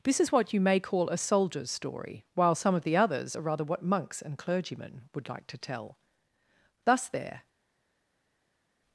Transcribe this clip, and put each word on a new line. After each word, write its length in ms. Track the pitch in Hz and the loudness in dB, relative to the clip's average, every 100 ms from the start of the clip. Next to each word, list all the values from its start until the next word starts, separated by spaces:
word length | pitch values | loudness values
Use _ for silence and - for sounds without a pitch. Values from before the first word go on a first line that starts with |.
This 160 | 262 269 | 0 2
is 120 | 320 | 4
what 200 | 269 202 | 4 2
you 80 | 208 | 2
may 200 | 190 190 | 4 2
call 300 | - 185 170 | 2 0 0
a 80 | 175 | -2
soldier's 520 | - 202 190 147 123 | 2 2 2 -2 -6
story, 560 | - 139 - - 110 _ | -6 -6 -8 -10 -12 _
while 220 | - 175 | 4 4
some 180 | 165 202 | 6 4
of 100 | 180 | 2
the 140 | 160 165 | 4 4
others 400 | 220 131 127 | 4 2 -2
are 60 | 180 | -4
rather 240 | 160 151 | -4 -2
what 180 | 147 180 | -2 -2
monks 380 | 175 196 139 - | 0 -2 -2 -12
and 180 | 151 143 | -10 -8
clergymen 640 | - 185 170 - - - 110 | -2 -2 -4 -10 -12 -16 -12
would 160 | 147 - | -10 -8
like 180 | 127 - | -12 -12
to 100 | 131 | -14
tell. 420 | - 120 104 - _ _ _ _ _ _ _ _ | -8 -8 -8 -16 _ _ _ _ _ _ _ _
Thus 240 | - 254 - | 2 2 0
there 340 | - - - _ _ _ _ _ _ _ _ _ _ _ _ _ _ _ | -6 -8 -12 _ _ _ _ _ _ _ _ _ _ _ _ _ _ _